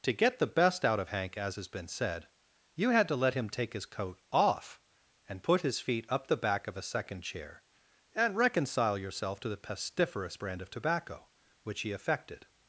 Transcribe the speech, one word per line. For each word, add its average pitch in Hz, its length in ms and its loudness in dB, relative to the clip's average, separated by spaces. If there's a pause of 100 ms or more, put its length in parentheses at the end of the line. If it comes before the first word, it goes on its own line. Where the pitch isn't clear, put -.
To 127 100 0
get 240 260 4
the 147 80 4
best 175 360 4
out 110 160 4
of 92 100 -4
Hank, 95 300 -4
as 101 200 -4
has 98 120 -8
been 87 200 -8
said, 85 400 -4 (460)
you 226 160 2
had 220 180 4
to 143 80 2
let 127 180 4
him 120 140 0
take 117 240 -2
his 104 120 -4
coat 92 360 -6 (100)
off - 500 2 (480)
and 92 140 -8
put 175 200 4
his 135 180 0
feet 113 280 -2
up - 180 -2
the 151 100 2
back 101 300 0
of 92 100 -8
a 95 60 -6
second 98 400 -6
chair 76 400 -10 (520)
and 220 220 0
reconcile 131 600 2
yourself 98 420 -6
to 117 80 -6
the 101 80 -2
pestiferous - 800 -4
brand 92 260 -6
of 92 100 -12
tobacco - 580 -4 (340)
which 104 180 -6
he 104 120 -4
affected. - 540 -4 (220)